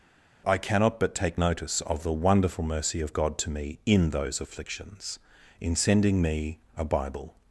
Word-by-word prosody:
I 95 Hz, -1 st, +4 dB
cannot 110 Hz, +3 st, +2 dB
but -, -, +1 dB
take 85 Hz, -2 st, -1 dB
notice 85 Hz, -1 st, +1 dB
of -, -, -4 dB
the 80 Hz, -, -2 dB
wonderful 95 Hz, +1 st, +3 dB
mercy 80 Hz, +1 st, -1 dB
of 75 Hz, -1 st, -5 dB
God 75 Hz, -1 st, -1 dB
to -, -, 0 dB
me 75 Hz, 0 st, -7 dB
in 95 Hz, -7 st, +5 dB
those 70 Hz, -2 st, -2 dB
afflictions, -, -, -9 dB, 0.4 s
in 85 Hz, 0 st, -2 dB
sending 100 Hz, 0 st, +5 dB
me 80 Hz, -1 st, -1 dB, 0.2 s
a 80 Hz, -, -3 dB
Bible. 70 Hz, -3 st, -3 dB
80 Hz, 170 wpm, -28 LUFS, 75-95 Hz, 0.4 s, in